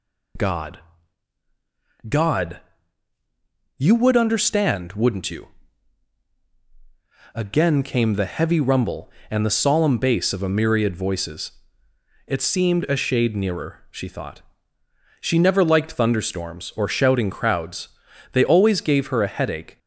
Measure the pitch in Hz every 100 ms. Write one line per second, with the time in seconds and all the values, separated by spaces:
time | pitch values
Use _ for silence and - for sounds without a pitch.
0 | _ _ _ - 101 85 78 - - _
1 | _ _ _ _ _ _ _ _ _ _
2 | 110 147 165 107 85 - _ _ _ _
3 | _ _ _ _ _ _ _ _ 143 226
4 | 254 240 226 220 - 208 196 98 87 98
5 | 120 98 - 78 50 - _ _ _ _
6 | _ _ _ _ _ _ _ - - _
7 | _ _ - 117 104 147 170 147 135 127
8 | 113 104 92 - 160 170 131 131 101 80
9 | - - - 107 107 - 143 156 156 117
10 | 131 107 - 92 92 98 110 110 104 87
11 | 95 95 - 78 - - _ _ _ _
12 | _ _ - 135 - 185 180 175 - 139
13 | - 123 117 104 95 87 78 - - -
14 | 92 - 73 - - _ _ _ _ _
15 | _ _ - 165 175 190 165 160 151 -
16 | 117 113 - 87 85 85 - - 101 -
17 | 135 127 104 - 113 90 85 - - _
18 | _ - - 127 127 170 220 202 - 143
19 | 135 123 101 - 123 80 - -